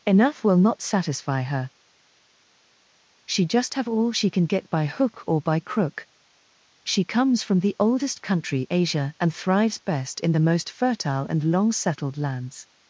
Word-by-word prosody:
Enough 225 +9 +5
will 195 -4 +5
not 210 +6 +4
satisfy 145 -8 -2
her; 130 -1 -4 1.6
she 190 - +1
just 240 - 0
have 265 -3 -3
all 225 +1 +1
she 215 -3 +2
can 180 -1 +1
get 190 +4 -2
by 160 -2 0
hook 230 - -2
or 160 -2 +1
by 160 +1 +1
crook. 165 -1 -3 0.8
She 195 - +1
comes 240 +6 +2
from 195 -3 +2
the 200 +2 0
oldest 255 +6 +1
country, 155 -9 -2
Asia, 160 -5 0
and 170 -2 +1
thrives 205 +6 +1
best 130 -3 -4
in 165 - +2
the 160 - +2
most 165 +1 +2
fertile 160 - -1
and 160 -2 -1
long 185 +7 +3
settled 150 -10 -2
lands. 130 -2 -6
175 Hz, 165 wpm, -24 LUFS, 150-215 Hz, 1.6 s, Enough